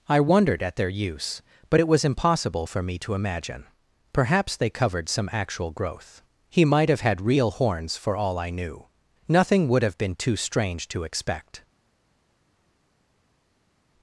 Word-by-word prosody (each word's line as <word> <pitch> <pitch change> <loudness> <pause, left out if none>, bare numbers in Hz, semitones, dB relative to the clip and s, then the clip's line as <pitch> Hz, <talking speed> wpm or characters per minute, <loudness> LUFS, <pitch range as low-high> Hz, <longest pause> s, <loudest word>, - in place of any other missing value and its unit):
I 145 0 +5
wondered 175 - +4
at 90 -1 -4
their 95 - -1
use, 90 -7 -5 0.3
but 160 - +6
it 165 - +3
was 155 -1 +5
impossible 155 - +1
for 95 +4 -5
me 90 0 -5
to 105 - -5
imagine. 95 -4 -5 0.5
Perhaps 165 +9 +2
they 120 - 0
covered 90 -10 -2
some - - -1
actual 85 -2 -4
growth; - - -9 0.3
he 175 - +5
might 150 +2 +4
have 150 - +3
had 95 -3 +1
real 120 +1 +3
horns 85 - -2
for - - -3
all 95 -4 -2
I 85 0 -5
knew. 85 -4 -9 0.4
Nothing 180 -1 +5
would 125 0 +3
have 100 -6 0
been 95 -5 -4
too 120 - -1
strange 90 -7 -2
to 85 - -6
expect. - - -6
105 Hz, 160 wpm, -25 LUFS, 90-145 Hz, 0.5 s, but